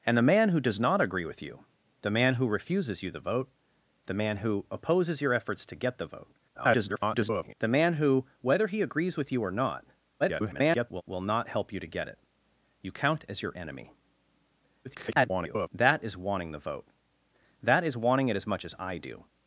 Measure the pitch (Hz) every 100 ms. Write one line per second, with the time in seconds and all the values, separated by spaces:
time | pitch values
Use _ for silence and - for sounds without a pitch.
0 | - 117 123 202 220 170 127 98 123 196
1 | 117 90 80 - 71 - - _ _ _
2 | 104 110 127 123 127 104 - 190 143 90
3 | 92 78 73 120 131 _ _ _ _ _
4 | - 98 107 104 110 101 - 92 - 180
5 | 170 147 143 120 - 98 - 87 123 -
6 | 82 - - _ _ - - 123 101 104
7 | 104 107 104 104 - - 113 131 170 160
8 | 151 131 - _ 123 160 214 214 180 151
9 | 180 170 135 127 101 98 127 67 - _
10 | _ _ 180 80 135 - 151 160 117 92
11 | - 90 95 113 - 110 98 95 82 87
12 | 73 - _ _ _ _ _ _ 92 -
13 | 143 156 - 104 95 90 80 67 58 _
14 | _ _ _ _ _ _ _ _ - -
15 | - - 127 92 82 107 - 90 123 156
16 | 110 90 92 98 82 76 78 67 - _
17 | _ _ _ _ _ _ 113 147 170 120
18 | 117 131 131 98 107 95 85 - 92 87
19 | 69 50 - _